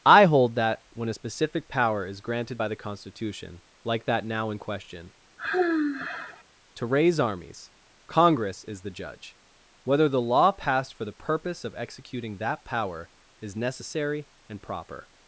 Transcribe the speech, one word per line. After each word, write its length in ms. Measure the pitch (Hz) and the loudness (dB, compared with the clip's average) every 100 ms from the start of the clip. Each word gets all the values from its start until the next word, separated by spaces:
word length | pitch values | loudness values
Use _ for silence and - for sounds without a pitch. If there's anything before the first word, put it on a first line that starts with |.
"I 200 | 135 190 | 10 10
hold 300 | 190 147 123 | 10 8 4
that, 300 | 117 113 110 _ | 4 0 0 _
when 160 | - 113 | -6 -6
a 40 | |
specific 580 | 110 117 - 151 160 - | -4 -8 -2 -2 -2 -4
power 380 | 135 120 107 95 | 0 2 0 -4
is 140 | 98 | -8
granted 380 | 107 117 117 117 | -4 -4 -4 -4
by 120 | 107 | -4
the 80 | 104 | -4
Constitution, 840 | 107 104 101 - 110 101 90 87 _ _ | -8 -10 -14 -8 -8 -6 -14 -16 _ _
like 220 | 117 117 | -4 -4
that 220 | - 117 107 | 0 -2 -2
now 240 | 110 110 | -4 -4
in 80 | 104 | -6
question, 560 | - 101 - 87 87 _ _ - - 359 339 330 294 269 262 - - - _ _ _ - | -6 -8 -10 -16 -16 _ _ -12 -4 -2 0 0 -4 -6 -10 -10 -14 -18 _ _ _ -10
'to 100 | 117 | -2
raise 320 | 135 170 156 | 2 2 2
armies,' 540 | 120 92 73 - - _ _ _ - | 0 -2 -10 -18 -20 _ _ _ -2
Congress 560 | - 170 143 101 92 | 4 6 4 0 -6
is 200 | - 98 | -12 -10
the 80 | 98 | -10
judge 460 | 87 82 - - _ _ _ _ _ | -10 -12 -14 -20 _ _ _ _ _
whether 240 | - 143 151 | 0 4 4
the 120 | 131 | 2
law 320 | 117 127 180 | 4 6 4
passed 400 | 196 143 131 135 | 4 0 0 -2
for 140 | - 104 | -8 -10
the 60 | |
purpose 520 | - - 156 180 175 | -8 -4 -4 -4 -8
of 100 | 113 | -10
executing 600 | 90 120 - - 123 113 101 | -10 -12 -12 -10 -10 -8 -6
that 260 | 113 151 | -6 -6
power 460 | - 120 101 82 85 _ _ _ | -6 -4 -4 -8 -14 _ _ _
is 160 | 107 101 | -10 -4
'necessary 720 | 123 160 117 160 147 151 143 _ - | -4 -6 -8 -4 -4 -6 -10 _ -16
and 140 | 104 | -14
proper.' 460 | - 90 82 71 76 _ | -10 -10 -10 -16 -18 _